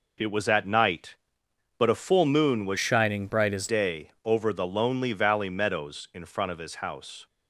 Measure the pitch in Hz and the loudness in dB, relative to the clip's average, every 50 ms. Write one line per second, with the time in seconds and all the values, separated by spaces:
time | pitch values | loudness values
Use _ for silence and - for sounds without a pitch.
0 | _ _ _ - 110 110 98 104 98 113 107 104 92 98 107 113 113 101 87 - | _ _ _ -6 -4 -2 -2 -2 2 2 2 2 2 2 4 4 4 4 2 -4
1 | - - - _ _ _ _ _ _ _ _ _ _ _ _ _ 120 113 107 - | -10 -20 -20 _ _ _ _ _ _ _ _ _ _ _ _ _ 2 2 2 0
2 | - - 185 185 165 143 139 151 156 143 127 110 101 95 98 92 - - 131 113 | 0 2 4 4 4 4 4 4 4 4 2 0 -2 -4 -4 -2 0 0 2 2
3 | 110 104 101 101 101 101 107 110 107 104 101 95 98 - 113 107 101 92 82 78 | 2 2 0 -4 -6 -2 0 0 0 0 0 -4 -4 -2 0 0 0 -2 -2 -6
4 | 76 - _ _ _ 113 113 113 110 110 98 92 92 90 95 107 113 123 131 127 | -12 -16 _ _ _ 0 0 2 2 0 0 0 -4 -2 0 0 0 0 0 -2
5 | 127 127 110 92 107 104 107 107 101 95 90 98 104 104 95 80 73 73 73 - | -2 -4 0 2 2 2 4 2 0 -4 -2 -2 0 0 0 -2 -6 -8 -12 -14
6 | - _ - 92 85 - - - 101 92 87 82 82 78 - - - 90 78 67 | -16 _ -16 -16 -16 -8 -4 -4 -4 -4 -4 -8 -10 -12 -10 -10 -8 -10 -10 -10
7 | - - - - - _ _ _ _ | -14 -16 -18 -18 -20 _ _ _ _